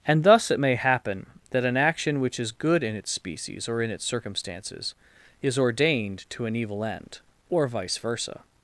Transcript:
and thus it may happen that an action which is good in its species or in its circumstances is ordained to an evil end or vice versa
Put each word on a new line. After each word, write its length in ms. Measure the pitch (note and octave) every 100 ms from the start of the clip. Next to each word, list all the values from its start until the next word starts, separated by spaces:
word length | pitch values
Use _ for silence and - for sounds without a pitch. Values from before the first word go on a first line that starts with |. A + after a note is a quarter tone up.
and 180 | - D#3
thus 260 | E3+ A3+ -
it 100 | B2
may 180 | C#3 A#2+
happen 500 | C3 B2+ - F#2+ - - _
that 140 | B2+ B2
an 120 | B2
action 440 | D3+ E3 D#3 C#3+
which 180 | B2+ -
is 120 | A2+
good 320 | - D3 E3+
in 120 | A2+ G#2+
its 160 | -
species 560 | - F#2 D#2 - F#2+ A#2
or 140 | A#2
in 80 | A2+
its 160 | G2+ -
circumstances 880 | A#2+ G#2 F#2+ - F2 - - - - _ - - _
is 160 | C#3 B2+
ordained 680 | B2 A#2 D#3 C3+ G#2 G2 -
to 160 | - A#2
an 100 | A2+
evil 280 | A2 G2+
end 360 | A2 F#2 - - _ _ _
or 180 | F3 C#3
vice 300 | A#2 F2+ -
versa 440 | A2+ A#2 - - - _